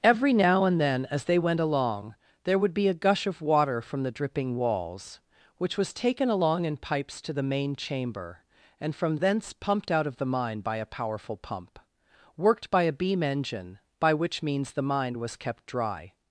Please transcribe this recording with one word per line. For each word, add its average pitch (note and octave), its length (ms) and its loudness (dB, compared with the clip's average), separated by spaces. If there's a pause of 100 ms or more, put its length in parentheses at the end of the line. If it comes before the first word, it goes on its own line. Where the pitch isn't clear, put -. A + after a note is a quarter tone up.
Every A#3+ 300 6
now F#3+ 300 6
and F3+ 180 4
then C3 300 2
as C#3+ 140 -2
they F3 120 4
went E3+ 220 2
along A#2+ 560 0 (280)
there F#3+ 140 2
would F#3+ 160 0
be G3+ 140 2
a F#3+ 60 2
gush G3 340 2
of F#3+ 120 -4
water D3 440 2
from C#3 180 -4
the C3 80 0
dripping C3 460 -4
walls, G2 640 -4 (400)
which F3+ 180 -4
was G3 160 -2
taken B3+ 340 0
along F3 380 2
in D3+ 100 -2
pipes - 460 -6
to - 120 -8
the C#3 100 -2
main C#3 320 -2
chamber, A2 640 -6 (400)
and D#3 160 -4
from D#3 220 0
thence F#3+ 360 -2
pumped - 380 -2
out D#3 160 2
of C3+ 100 -6
the C#3 80 -4
mine B2 360 -2
by A2 160 -4
a A2 140 -6
powerful A2 460 -6
pump, - 400 -12 (580)
worked G#3+ 360 2
by F#3 100 4
a E3 120 2
beam F#3 280 0
engine, B2+ 560 -2 (220)
by D#3+ 120 4
which D#3 300 0
means C#3 300 -2
the C#3+ 100 -2
mine C3+ 380 -2
was A#2 160 -6
kept - 320 -10
dry. G2+ 460 -4 (180)